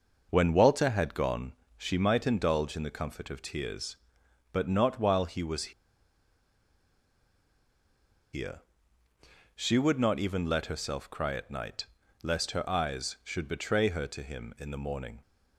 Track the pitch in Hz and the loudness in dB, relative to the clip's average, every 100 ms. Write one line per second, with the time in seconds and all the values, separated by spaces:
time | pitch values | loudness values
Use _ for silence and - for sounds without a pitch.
0 | _ _ _ 87 87 82 123 143 143 104 | _ _ _ 4 6 8 8 8 2 2
1 | 78 - 67 60 64 - _ _ - 90 | 0 0 -2 -2 -6 -12 _ _ -2 2
2 | 101 120 127 110 85 78 76 80 76 - | 4 4 2 2 4 2 0 -4 -6 -6
3 | 73 - 78 69 - 76 62 50 - - | -8 -8 -12 -10 -8 -6 -6 -6 -10 -12
4 | _ _ _ _ _ 95 90 95 123 120 | _ _ _ _ _ -2 2 2 2 2
5 | 104 95 87 - 82 78 - - _ _ | 2 2 0 -4 -4 -4 -6 -14 _ _
6 | _ _ _ _ _ _ _ _ _ _ | _ _ _ _ _ _ _ _ _ _
7 | _ _ _ _ _ _ _ _ _ _ | _ _ _ _ _ _ _ _ _ _
8 | _ _ _ 71 52 82 _ _ _ _ | _ _ _ -8 -8 -10 _ _ _ _
9 | _ _ - - _ - - 120 147 135 | _ _ -20 -20 _ -8 2 4 4 4
10 | 117 71 98 95 82 80 - 78 - 69 | 2 2 0 0 2 0 0 -6 -4 -6
11 | - - 73 64 - 67 55 - - _ | -8 -4 -4 -4 -6 -8 -8 -10 -14 _
12 | _ _ 82 82 - 90 - 90 78 67 | _ _ -2 -2 -2 -4 -2 -2 -2 -4
13 | - - - - 73 - - 107 107 82 | -8 -12 -8 -8 -6 -6 0 2 2 0
14 | 71 - 69 65 57 - 71 69 71 69 | -6 -8 -10 -10 -12 -10 -8 -6 -4 -6
15 | 62 57 _ _ _ | -8 -14 _ _ _